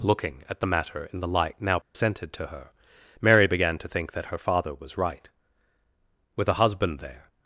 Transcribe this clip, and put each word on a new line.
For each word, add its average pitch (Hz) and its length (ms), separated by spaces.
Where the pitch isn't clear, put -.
Looking 98 460
at - 120
the 101 60
matter 78 460
in 92 60
the 87 80
light 87 320
now 92 180
presented - 560
to 78 140
her, 71 240
Mary 107 240
began 87 320
to - 100
think 82 260
that 80 120
her 85 140
father 87 340
was - 240
right. 90 320
"With 101 140
a 90 60
husband 95 460
there 65 280